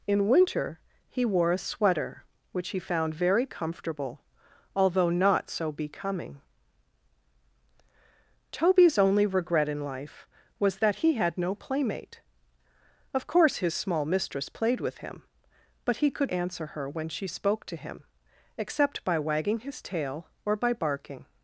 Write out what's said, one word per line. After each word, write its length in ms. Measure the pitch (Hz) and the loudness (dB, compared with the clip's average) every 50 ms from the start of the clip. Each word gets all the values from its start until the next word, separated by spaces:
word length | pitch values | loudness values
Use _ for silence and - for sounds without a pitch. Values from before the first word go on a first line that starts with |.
| _ | _
In 220 | - 202 202 202 202 | 0 2 2 4 4
winter 500 | 247 349 370 - - 175 139 147 165 _ _ _ _ _ _ _ | 6 6 4 4 2 -4 -4 -4 -8 _ _ _ _ _ _ _
he 160 | _ 254 247 | _ -2 0
wore 260 | 220 196 180 170 170 | 2 2 2 2 2
a 60 | 175 | 0
sweater, 680 | 185 - - - - 214 196 180 160 131 127 131 - - _ _ _ _ _ | -2 -2 -8 -2 2 2 2 2 2 -2 -6 -8 -14 -20 _ _ _ _ _
which 180 | - 185 175 - | -8 -6 -6 -4
he 100 | - 185 | -6 -6
found 340 | - - 180 165 160 160 156 | -4 -2 -2 0 0 -2 -2
very 320 | 156 175 180 190 226 269 | 0 0 2 2 2 0
comfortable, 760 | 262 - - - 160 170 - - 165 151 - 143 123 139 - _ _ _ _ _ _ - _ _ _ _ | -2 -6 -6 -6 -6 -6 -6 -6 -6 -6 -4 -6 -6 -8 -10 _ _ _ _ _ _ -20 _ _ _ _
although 340 | 196 190 185 170 190 180 170 | 0 0 2 2 2 2 2
not 400 | 175 175 185 202 185 123 - - | 2 2 4 4 2 2 0 -4
so 220 | - - 165 156 | -8 -6 -4 -4
becoming. 720 | 147 147 151 147 - - - 196 196 175 117 - 143 139 _ _ _ _ _ _ _ _ _ _ _ _ _ _ _ _ _ _ _ _ _ _ _ _ _ _ _ _ _ _ _ _ _ _ _ _ _ _ _ _ _ _ | -4 -6 -8 -8 -8 -8 -6 -4 -4 -4 -6 -8 -12 -16 _ _ _ _ _ _ _ _ _ _ _ _ _ _ _ _ _ _ _ _ _ _ _ _ _ _ _ _ _ _ _ _ _ _ _ _ _ _ _ _ _ _
Toby's 460 | - - 311 359 370 - 359 330 - | -6 2 2 4 8 8 8 8 8
only 280 | 214 196 196 196 208 208 | 6 4 4 6 4 2
regret 440 | 202 190 185 165 - 175 156 151 143 | 4 2 0 0 2 2 2 2 2
in 140 | 147 147 143 | -2 -4 -4
life 440 | 143 131 131 143 147 - - - _ _ - _ _ _ _ | -4 -6 -6 -10 -12 -14 -20 -20 _ _ -20 _ _ _ _
was 180 | 208 196 185 | 0 0 2
that 200 | - 220 214 196 | 2 0 0 0
he 160 | - - 330 294 | 2 2 2 2
had 240 | 226 190 170 165 | 2 0 0 0
no 180 | - 170 180 208 | 0 -2 -2 -4
playmate. 680 | _ - - 262 285 285 220 139 - - _ - - _ _ _ _ _ _ _ _ _ _ _ _ _ _ _ _ _ _ - | _ -6 -4 -2 0 0 -2 -2 -4 -8 _ -20 -20 _ _ _ _ _ _ _ _ _ _ _ _ _ _ _ _ _ _ -6
Of 140 | 262 - | -6 -6
course 300 | - - 349 339 285 - | 2 4 6 6 6 4
his 160 | - 180 170 - | 0 -2 -2 -2
small 320 | - - 196 175 156 147 | -2 -4 -2 -2 -2 0
mistress 440 | 151 175 190 - - - 139 143 - | 0 0 -2 -2 -4 -6 -8 -8 -8
played 320 | _ - 226 226 254 214 | _ -2 -2 -2 0 0
with 180 | 156 135 - - | -4 -6 -6 -6
him, 240 | - - - - _ _ _ _ _ _ _ _ _ _ _ _ _ | -12 -12 -12 -14 _ _ _ _ _ _ _ _ _ _ _ _ _
but 120 | - 233 | -4 -2
he 120 | - 294 294 | 0 -2 -2
could 220 | - - 285 208 | 0 -2 -2 -2
answer 360 | - 180 175 180 - - 160 | 0 -2 -2 -4 -4 -8 -10
her 220 | 156 - 156 139 139 | -8 -6 -6 -6 -6
when 200 | 151 165 156 160 | -4 -6 -6 -6
she 180 | - - 202 | -6 -8 -8
spoke 380 | 180 - - - 196 214 220 - | -8 -8 -2 0 0 0 0 -4
to 100 | - 175 | -12 -12
him, 280 | 147 143 131 - - - _ _ _ _ _ _ _ _ _ _ | -10 -10 -10 -12 -12 -16 _ _ _ _ _ _ _ _ _ _
except 460 | - 208 - - - 285 285 - - | -8 -6 -4 2 0 0 0 0 -6
by 160 | _ 202 170 160 | _ 0 0 0
wagging 420 | 143 156 151 156 151 202 220 220 | 0 0 0 0 0 0 -2 -2
his 200 | 233 277 269 - | -4 -10 -12 -10
tail 460 | - - 190 165 147 135 135 160 - _ _ _ _ | -10 -6 -4 -4 -4 -4 -6 -8 -10 _ _ _ _
or 100 | 208 214 | -2 -2
by 180 | 208 240 240 | 0 0 -2
barking. 520 | 240 - 170 151 143 139 - - 143 131 139 _ _ _ | 0 0 0 -2 -2 -2 -6 -12 -12 -12 -14 _ _ _